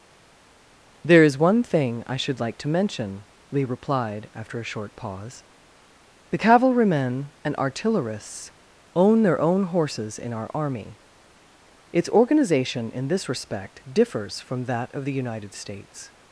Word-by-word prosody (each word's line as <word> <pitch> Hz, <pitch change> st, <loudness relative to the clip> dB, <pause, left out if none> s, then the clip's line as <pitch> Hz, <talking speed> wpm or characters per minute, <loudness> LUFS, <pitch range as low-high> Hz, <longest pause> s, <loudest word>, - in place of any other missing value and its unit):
There 165 Hz, 0 st, +10 dB
is 145 Hz, -3 st, +4 dB
one 190 Hz, -, +4 dB
thing 125 Hz, -, -1 dB
I 125 Hz, -, -5 dB
should 135 Hz, 0 st, -3 dB
like 115 Hz, -2 st, -5 dB
to 145 Hz, -, -6 dB
mention," 125 Hz, -, -3 dB, 0.3 s
Lee 140 Hz, 0 st, 0 dB
replied, 125 Hz, -4 st, -5 dB
after 115 Hz, +1 st, -10 dB
a 110 Hz, -, -8 dB
short 105 Hz, -2 st, -10 dB
pause. 100 Hz, +7 st, -13 dB, 0.9 s
"The 175 Hz, -, -2 dB
cavalrymen 195 Hz, -, +4 dB
and 150 Hz, -2 st, -3 dB
artillerists 135 Hz, -, -4 dB, 0.4 s
own 215 Hz, +6 st, +6 dB
their 180 Hz, -6 st, +3 dB
own 180 Hz, +6 st, +2 dB
horses 145 Hz, -, -3 dB
in 120 Hz, -1 st, -9 dB
our 110 Hz, -1 st, -7 dB
army. 140 Hz, -9 st, -6 dB, 0.9 s
Its 170 Hz, 0 st, 0 dB
organization 205 Hz, -, +3 dB
in 130 Hz, +2 st, -6 dB
this 185 Hz, -3 st, -2 dB
respect 115 Hz, -6 st, -8 dB
differs 225 Hz, -, 0 dB
from 125 Hz, -1 st, -8 dB
that 125 Hz, -1 st, -5 dB
of 145 Hz, -2 st, -7 dB
the 140 Hz, -, -4 dB
United 110 Hz, -6 st, -7 dB
States." 100 Hz, 0 st, -14 dB
135 Hz, 140 wpm, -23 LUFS, 115-175 Hz, 0.9 s, There